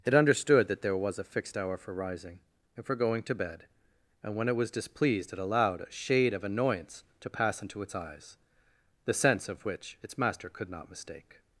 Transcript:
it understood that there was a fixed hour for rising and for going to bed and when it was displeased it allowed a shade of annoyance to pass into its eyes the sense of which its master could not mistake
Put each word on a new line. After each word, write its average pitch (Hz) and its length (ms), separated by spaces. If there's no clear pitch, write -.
it 123 100
understood 143 540
that 101 140
there 98 160
was 95 220
a 98 40
fixed - 340
hour 95 200
for - 160
rising 90 460
and 117 100
for 135 100
going 113 280
to 131 120
bed 87 300
and 107 120
when 113 120
it 123 80
was 117 160
displeased 113 640
it 92 60
allowed 98 420
a - 100
shade 127 420
of 95 100
annoyance 104 600
to - 100
pass 110 320
into 104 200
its 98 120
eyes 78 440
the 120 80
sense 127 360
of 95 160
which - 360
its - 160
master 110 320
could 95 200
not 85 200
mistake - 520